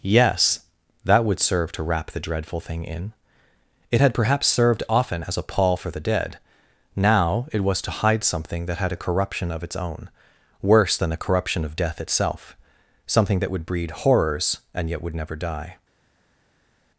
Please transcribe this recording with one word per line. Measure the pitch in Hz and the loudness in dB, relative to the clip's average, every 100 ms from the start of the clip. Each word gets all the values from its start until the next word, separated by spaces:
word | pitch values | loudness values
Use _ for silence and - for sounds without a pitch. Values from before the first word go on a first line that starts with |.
Yes, | 98 110 120 - - - _ _ _ _ | 4 4 4 2 0 -2 _ _ _ _
that | - 110 | 2 4
would | 113 92 | 4 0
serve | - 90 82 | 2 0 0
to | - | -4
wrap | 80 82 - | -2 -2 -4
the | 80 | -8
dreadful | 78 80 78 85 | -4 -6 -4 -8
thing | - 82 | -6 -8
in. | 82 82 98 - _ _ _ _ _ _ _ | -6 -8 -8 -12 _ _ _ _ _ _ _
It | 120 | 2
had | 135 | 4
perhaps | 123 110 135 - | 2 0 0 0
served | - 120 117 - | 2 2 2 2
often | 113 123 85 85 | 0 0 -4 -4
as | - | -6
a | |
pall | - - 92 90 | -4 2 2 2
for | 85 | -4
the | 78 | -4
dead. | 80 107 82 - _ _ _ _ _ - | -2 -2 -2 -10 _ _ _ _ _ 2
Now | 98 107 85 101 135 | 4 4 4 0 -2
it | 107 | -2
was | 98 95 | 0 -2
to | - | -6
hide | - 110 110 | -2 0 2
something | - 80 80 85 85 | 0 -2 -4 -6 -4
that | 87 | -2
had | 92 | -2
a | 87 | -2
corruption | - 87 98 - 87 | -2 0 0 -2 -4
of | 82 | -4
its | 85 87 | -6 -6
own, | 87 78 82 _ _ _ _ _ | -6 -8 -14 _ _ _ _ _
worse | 98 110 95 - | 6 6 6 0
than | 82 | 0
the | 80 | -2
corruption | - 92 - 87 78 | 0 0 0 -4 -4
of | 78 | -2
death | 82 - | -4 -4
itself, | - - 92 - - - _ _ _ _ - | -4 -2 -2 -4 -12 -20 _ _ _ _ 0
something | 117 104 95 | 2 2 0
that | 95 | 0
would | 90 82 | -4 -2
breed | 87 82 | -4 -4
horrors | - 135 120 78 76 - - _ | 0 4 4 2 -2 -4 -6 _
and | - 82 | -6 -4
yet | 80 | -4
would | 85 80 | -6 -6
never | 78 80 | -8 -6
die. | 85 76 78 - _ _ _ _ _ _ _ _ _ _ _ | -6 -6 -10 -16 _ _ _ _ _ _ _ _ _ _ _